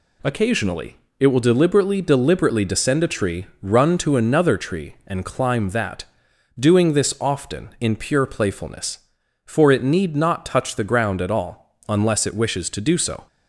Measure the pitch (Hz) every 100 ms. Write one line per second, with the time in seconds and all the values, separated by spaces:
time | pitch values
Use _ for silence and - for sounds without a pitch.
0 | _ _ 139 139 220 226 98 85 - _
1 | _ _ 135 127 120 117 175 202 190 196
2 | 170 135 127 180 156 110 98 - - 143
3 | 165 - 92 85 92 _ 95 113 147 175
4 | - 135 113 147 175 101 - 85 76 -
5 | - 92 92 - 127 120 98 110 95 -
6 | - _ _ _ _ - 139 180 170 143
7 | 135 - 131 143 - 73 - - 117 107
8 | - 147 131 - 104 - 78 - - -
9 | _ _ _ _ - - 147 135 131 170
10 | 196 147 165 160 - 131 - - 101 120
11 | 107 92 92 107 87 - _ _ - 104
12 | 107 107 - 101 113 95 85 - 107 175
13 | - - - _